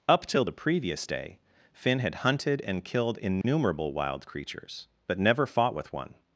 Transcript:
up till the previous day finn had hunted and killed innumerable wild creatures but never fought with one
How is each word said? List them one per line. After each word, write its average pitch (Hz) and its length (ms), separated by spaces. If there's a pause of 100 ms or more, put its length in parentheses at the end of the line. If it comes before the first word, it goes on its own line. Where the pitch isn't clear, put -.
up 170 180
till 131 200
the - 100
previous 139 520
day 67 340 (340)
finn 131 260
had - 240
hunted 143 380
and 92 240
killed 117 320
innumerable 95 760
wild 69 320
creatures - 640 (200)
but 92 120
never 120 280
fought 120 280
with 76 160
one 67 260 (180)